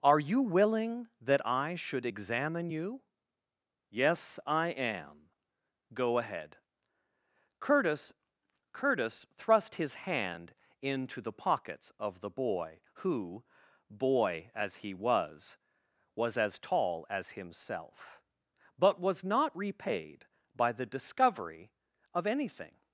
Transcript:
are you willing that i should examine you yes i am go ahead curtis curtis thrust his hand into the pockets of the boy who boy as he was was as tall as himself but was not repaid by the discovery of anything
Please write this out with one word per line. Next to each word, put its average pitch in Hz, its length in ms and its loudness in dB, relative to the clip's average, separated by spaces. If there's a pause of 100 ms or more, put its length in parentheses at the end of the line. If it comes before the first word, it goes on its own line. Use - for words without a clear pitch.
are 143 160 8
you 170 220 2
willing 220 680 2 (100)
that 135 260 2
i 135 300 0
should 127 320 -4
examine 123 640 -2
you 170 340 -4 (880)
yes 143 560 0
i 160 240 2
am 85 600 -4 (600)
go 120 280 2
ahead 92 400 -6 (1000)
curtis 208 540 0 (600)
curtis 180 520 0 (100)
thrust - 400 4
his 151 200 -4
hand 92 580 -6 (300)
into 135 400 -4
the 110 100 -6
pockets - 680 -4
of 101 220 -6
the 104 80 -6
boy 90 520 -4 (200)
who 113 420 -4 (460)
boy 107 640 2
as 104 240 -4
he 101 160 -8
was 90 640 0 (580)
was 113 220 0
as 104 220 0
tall 90 500 -2
as 98 220 -6
himself - 920 -12 (540)
but 180 240 4
was 180 240 0
not 254 320 2
repaid 98 720 -6 (300)
by 120 160 2
the 117 140 -4
discovery 107 840 -2 (400)
of 175 140 -2
anything 233 540 -4 (120)